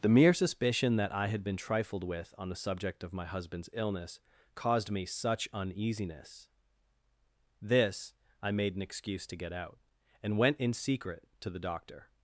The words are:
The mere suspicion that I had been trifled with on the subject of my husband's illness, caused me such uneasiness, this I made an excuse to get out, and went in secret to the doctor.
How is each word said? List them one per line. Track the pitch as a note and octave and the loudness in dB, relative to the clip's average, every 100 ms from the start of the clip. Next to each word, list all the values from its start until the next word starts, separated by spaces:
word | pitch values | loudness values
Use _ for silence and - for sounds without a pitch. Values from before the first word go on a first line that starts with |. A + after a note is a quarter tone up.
The | G#2+ | 8
mere | A#2 E3 | 10 8
suspicion | F3 F3+ - B2 A#2+ B2+ | 6 0 2 0 2 2
that | A2+ G2+ | 2 0
I | G2 G#2 | 0 -2
had | A2 | -2
been | G2+ F#2+ | -2 -6
trifled | - A2 A2 G2 | 0 -2 0 -4
with | F2+ E2+ F2 - | -4 -4 -8 -10
on | F#2 | -8
the | |
subject | F2+ - F2+ G2 - | -6 -4 -4 -6 -6
of | F2 | -8
my | F#2 | -8
husband's | E2+ F#2 E2+ F2 E2+ | -6 -8 -6 -10 -8
illness, | A#2 G#2+ F#2+ E2+ - _ _ _ | -4 -4 -4 -8 -16 _ _ _
caused | - A#2+ A#2 G#2 | -4 0 2 0
me | G2+ | -4
such | F2+ - A#2 A2+ - | -4 -4 -2 -2 -4
uneasiness, | G#2 F#2+ F2+ A2 G#2+ F#2+ D2 - - - _ _ _ _ _ _ _ _ _ _ _ | -6 -6 -2 -2 -2 -6 -8 -16 -20 -20 _ _ _ _ _ _ _ _ _ _ _
this | G#2 B2 G#2+ - - _ _ _ | 4 6 6 0 -14 _ _ _
I | G2+ | -2
made | G#2 G2+ | 0 0
an | F#2+ | -2
excuse | F#2+ - - F#2+ - | -6 -6 -6 -6 -6
to | |
get | E2+ F2 | -10 -8
out, | F2+ E2+ - _ _ _ _ | -8 -8 -14 _ _ _ _
and | G#2 G#2 | -2 4
went | B2+ C#3+ | 4 4
in | A#2+ | 0
secret | A#2+ - C3+ F#2 E2 _ _ | 0 0 -2 -2 -10 _ _
to | G2 | -8
the | F2 | -4
doctor. | F2+ E2+ - D2 - _ | -4 -6 -8 -18 -18 _